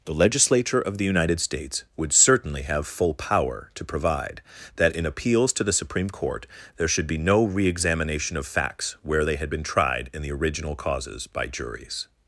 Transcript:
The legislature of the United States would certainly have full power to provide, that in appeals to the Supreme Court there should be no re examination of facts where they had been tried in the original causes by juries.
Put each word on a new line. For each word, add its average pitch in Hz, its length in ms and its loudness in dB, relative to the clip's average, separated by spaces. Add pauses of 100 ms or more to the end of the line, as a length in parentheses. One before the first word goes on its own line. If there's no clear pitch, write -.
The 78 100 -6
legislature 123 640 4
of 101 160 -4
the 101 80 0
United 85 340 2
States 71 440 -6 (120)
would 80 160 -2
certainly 76 520 6
have 76 240 -2
full 87 260 2
power 65 640 0
to - 100 -10
provide, 78 560 -2 (360)
that 82 180 4
in 82 100 -2
appeals 117 480 2
to - 100 -2
the 98 140 2
Supreme 95 320 -2
Court - 380 -6 (300)
there 82 100 0
should 85 180 0
be 78 140 -2
no 101 260 4
re 98 220 0
examination 82 680 -2
of 69 120 -6
facts - 560 -4
where 76 200 0
they 78 120 0
had 71 160 -6
been 78 160 -4
tried 64 480 0
in 76 80 -8
the 71 100 -8
original 76 460 -4
causes 65 500 -6
by 64 200 -6
juries. - 640 -10 (180)